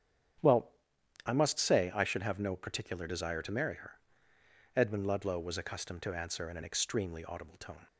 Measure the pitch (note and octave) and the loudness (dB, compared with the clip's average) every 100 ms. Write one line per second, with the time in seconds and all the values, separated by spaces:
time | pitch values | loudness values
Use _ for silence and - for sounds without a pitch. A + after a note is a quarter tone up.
0 | _ _ _ _ D3+ A#2+ - _ _ _ | _ _ _ _ 6 6 4 _ _ _
1 | _ - - B2+ D3+ - - C3+ F2+ G2+ | _ -8 0 2 4 2 4 6 4 0
2 | F#2+ G#2+ G#2+ F#2+ G2 F#2 - - - F2+ | 0 0 -2 -2 -2 -2 -6 -8 -6 -6
3 | E2 F2 E2 E2 D#2+ G#2+ D3+ E2+ - - | -4 -4 -2 -4 -4 -2 -2 -6 -14 -18
4 | _ _ _ _ _ - _ - A2 G2+ | _ _ _ _ _ -20 _ 2 4 2
5 | G2 G2+ G2+ F2+ E2+ F2 - G2 - F2 | 0 0 0 -2 -2 -6 -6 -8 -8 -6
6 | - E2+ E2+ - E2+ E2+ E2 - - A#2 | -6 -6 -6 -6 -6 -8 -6 -4 0 0
7 | F#2+ E2 E2 E2+ E2 - - D#2+ - | -2 -6 -8 -10 -12 -14 -14 -14 -16